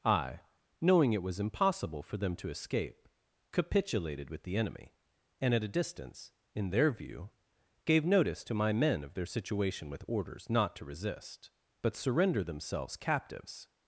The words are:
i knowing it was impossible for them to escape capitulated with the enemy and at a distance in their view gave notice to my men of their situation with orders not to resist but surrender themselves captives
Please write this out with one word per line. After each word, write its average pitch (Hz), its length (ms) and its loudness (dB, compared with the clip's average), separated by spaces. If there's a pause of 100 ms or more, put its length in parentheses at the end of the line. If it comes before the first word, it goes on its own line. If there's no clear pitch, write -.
i 85 380 0 (380)
knowing 160 340 6
it 95 100 0
was 92 160 -4
impossible 101 640 0
for - 140 -8
them 95 200 0
to 92 120 -6
escape - 600 -6 (420)
capitulated 85 800 0
with - 140 -10
the 90 140 -2
enemy - 360 -4 (460)
and 127 140 4
at 110 100 2
a 107 40 -4
distance 101 640 -4 (220)
in 101 160 -2
their 127 220 4
view 69 400 -10 (540)
gave 160 200 4
notice 160 380 4
to - 100 -6
my 107 180 2
men 110 320 2
of 71 120 -12
their 90 100 -2
situation 98 640 -2
with - 180 -8
orders - 420 -4
not 113 280 2
to 85 80 -12
resist 85 680 -8 (300)
but 117 140 0
surrender 139 480 2
themselves 76 540 -6
captives - 720 -6 (180)